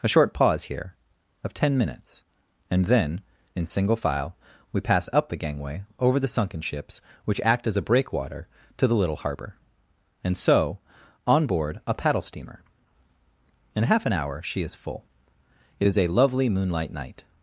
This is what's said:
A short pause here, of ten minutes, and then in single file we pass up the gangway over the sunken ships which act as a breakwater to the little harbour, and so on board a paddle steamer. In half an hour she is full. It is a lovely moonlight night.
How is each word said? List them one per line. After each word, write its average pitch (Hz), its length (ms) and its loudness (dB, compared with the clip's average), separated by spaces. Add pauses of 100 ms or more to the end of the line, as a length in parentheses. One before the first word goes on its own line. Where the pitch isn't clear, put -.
A 120 40 0
short - 260 4
pause 90 300 2
here, - 320 -8 (480)
of - 100 -6
ten 143 240 0
minutes, - 460 -4 (480)
and 90 140 4
then 87 360 2 (340)
in 82 120 -4
single 101 280 2
file 71 400 -2 (380)
we - 80 0
pass 92 320 2
up 151 160 2
the 90 60 -4
gangway 73 480 -8 (160)
over 127 200 2
the 131 100 -2
sunken 95 320 -2
ships - 400 -10 (240)
which 104 160 0
act 117 260 2
as 98 100 0
a 95 60 0
breakwater 78 640 -2 (300)
to 131 100 2
the 113 80 2
little 85 220 0
harbour, - 400 -8 (680)
and 92 120 2
so 92 440 2 (480)
on 147 180 4
board 82 400 -2
a 113 80 -2
paddle 131 300 0
steamer. - 400 -14 (1120)
In 107 80 0
half 214 240 2
an 110 60 0
hour 71 280 -4
she - 220 -6
is 82 100 -6
full. - 320 -12 (720)
It 101 80 4
is 101 120 4
a 92 100 4
lovely 127 420 2
moonlight 92 440 0
night. 69 320 -12 (180)